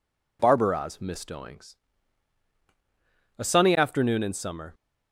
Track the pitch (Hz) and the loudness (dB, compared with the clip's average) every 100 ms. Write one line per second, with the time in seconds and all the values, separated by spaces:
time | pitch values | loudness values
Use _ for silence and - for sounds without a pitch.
0 | _ _ _ _ 117 135 107 82 73 - | _ _ _ _ 4 4 2 0 -6 -10
1 | 95 85 - 76 64 73 - _ _ _ | -10 -10 -12 -14 -14 -20 -20 _ _ _
2 | _ _ _ _ _ _ _ _ _ _ | _ _ _ _ _ _ _ _ _ _
3 | _ _ _ - 117 175 185 165 151 143 | _ _ _ -12 0 2 4 4 0 0
4 | 123 113 101 92 95 85 80 - _ _ | 0 0 -2 -6 -10 -12 -16 -20 _ _
5 | _ | _